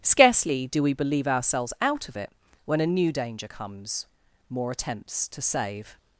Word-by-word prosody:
Scarcely 170 - +7
do 150 +3 -1
we 145 -1 +2
believe 145 0 -2
ourselves 125 -2 +1
out 280 +3 0
of - - -14
it - - -8 0.3
when 155 +1 0
a 160 - +2
new 175 -1 +1
danger 115 -8 -6
comes: 100 -1 -8 0.4
more 125 -1 -4
attempts 120 -3 -4
to - - -13
save. 100 0 -3
130 Hz, 165 wpm, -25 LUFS, 115-155 Hz, 0.4 s, Scarcely